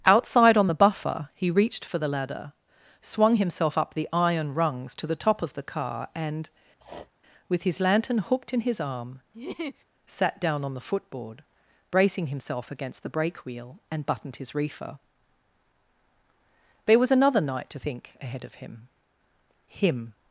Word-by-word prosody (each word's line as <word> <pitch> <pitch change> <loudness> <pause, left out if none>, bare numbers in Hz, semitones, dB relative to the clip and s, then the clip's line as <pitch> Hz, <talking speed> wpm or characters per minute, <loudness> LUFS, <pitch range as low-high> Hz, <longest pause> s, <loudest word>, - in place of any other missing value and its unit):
Outside 230 +3 +8
on 200 -3 +5
the 165 - +1
buffer, 180 -6 +3
he 180 -2 -1
reached 205 +5 +2
for 170 - -4
the 150 -2 -2
ladder, 140 +1 -5 0.5
swung 220 +2 +4
himself 170 -7 +1
up 155 - -1
the 155 0 -3
iron 170 -4 +1
rungs 135 -6 -1
to 160 - -6
the 165 - -1
top 215 +2 +1
of 165 -5 -5
the 140 - -8
car, - - -6
and, 155 -1 -6 1.0
with 175 -1 -1
his 185 -1 -1
lantern 215 +5 +3
hooked 255 +5 -2
in 245 - +1
his 235 -1 -2
arm, 130 -1 -7 0.9
sat - - -1
down 155 -6 -1
on 135 -1 -5
the 125 - -10
footboard, 125 - -7 0.5
bracing 190 -2 +3
himself 130 -3 -6
against 135 -2 -8
the - - -7
brake 160 -2 -3
wheel, 125 +6 -11
and 150 -3 -5
buttoned 140 -4 -4
his 130 0 -9
reefer 150 0 -5 1.9
there 220 +2 +8
was 255 +2 +3
another 265 -3 +6
night 130 -4 -4
to 140 - -8
think 135 -3 -8
ahead 130 -1 -9
of - - -15
him 115 +1 -16 0.8
him. 115 -3 -2
160 Hz, 160 wpm, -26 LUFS, 135-200 Hz, 1.9 s, Outside